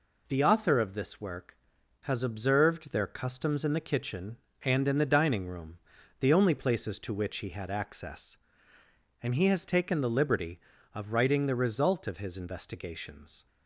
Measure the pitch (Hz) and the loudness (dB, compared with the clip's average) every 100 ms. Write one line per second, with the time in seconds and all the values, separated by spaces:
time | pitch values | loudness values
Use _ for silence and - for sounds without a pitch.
0 | _ _ _ 135 147 220 185 131 101 101 | _ _ _ 2 4 4 4 4 2 -2
1 | 92 - 101 87 - _ _ _ _ _ | -6 -8 -8 -8 -12 _ _ _ _ _
2 | - 127 123 110 123 135 160 165 - 113 | -4 -2 -2 0 2 6 4 2 -4 -2
3 | 98 - 127 - 156 147 147 156 - 135 | -2 -4 -6 -2 -2 0 0 -2 -2 -4
4 | - 95 95 117 _ _ 135 131 135 139 | -2 -8 -8 -12 _ _ 0 2 2 2
5 | 147 143 156 107 90 90 82 85 _ - | 4 4 4 0 -2 -8 -10 -16 _ -20
6 | - _ 131 165 196 143 131 117 - 98 | -20 _ 4 6 6 4 0 0 -2 -6
7 | - 101 104 - 98 92 92 104 101 - | -6 -4 -4 -4 -8 -8 -4 -4 -4 -8
8 | 82 - - - _ _ _ _ _ _ | -10 -10 -12 -14 _ _ _ _ _ _
9 | _ _ 120 123 190 190 - 180 180 165 | _ _ -4 2 2 2 2 0 2 0
10 | 123 117 151 101 85 85 _ _ _ 104 | 2 2 2 2 0 -8 _ _ _ -10
11 | 104 113 131 143 139 123 123 110 151 185 | -2 2 4 2 2 0 0 2 0 0
12 | - 90 101 90 87 90 - 92 87 82 | -4 -6 -8 -6 -8 -8 -8 -10 -10 -10
13 | - 73 73 - _ _ | -12 -14 -16 -16 _ _